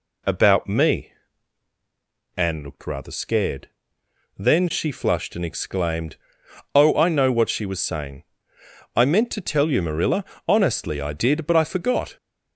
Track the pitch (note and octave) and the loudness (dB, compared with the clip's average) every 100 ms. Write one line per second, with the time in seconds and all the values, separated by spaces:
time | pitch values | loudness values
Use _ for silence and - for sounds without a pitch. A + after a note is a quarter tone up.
0 | _ _ - F2+ G#2 G2 - G#2+ D#3+ F2+ | _ _ -6 2 4 4 2 0 2 0
1 | - _ _ _ _ _ _ _ _ _ | -6 _ _ _ _ _ _ _ _ _
2 | _ _ _ - E2+ D#2 C#2+ - - C#2+ | _ _ _ -4 -2 -2 -8 -10 -6 -6
3 | C2+ - - A2 F#2 C#2 - _ _ _ | -6 -12 -2 0 0 -4 -12 _ _ _
4 | _ _ _ - G#2 D#3+ F3+ - D#3 - | _ _ _ -2 2 2 2 -2 -4 -2
5 | A2 E2+ - F2 E2+ - - F#2+ E2+ E2 | 0 0 -2 -6 -6 -6 -6 -2 0 -2
6 | E2 - _ _ _ - _ C#3+ D3+ B2 | -6 -10 _ _ _ -20 _ 4 4 4
7 | F3 D#3 C3 A#2 A2+ - G2+ F#2+ - D#2+ | 2 2 2 2 0 -2 -4 -4 -4 -6
8 | C#2+ C2+ _ _ _ _ - - - - | -6 -12 _ _ _ _ -20 -20 -4 0
9 | C3 F3 A#3+ - - D3+ D#3+ B2 E2 D#2 | 2 2 0 -6 -4 0 2 0 0 0
10 | F#2+ F#3 - - - G#3+ E3 - - D2 | 0 -2 -6 -10 0 2 2 -2 -6 -4
11 | C#2+ D2 A#2+ D3+ D3+ E3 D#3 F3+ E3 A#3 | -4 -2 0 0 2 0 2 -4 -2 -2
12 | D2+ - _ _ _ | -4 -12 _ _ _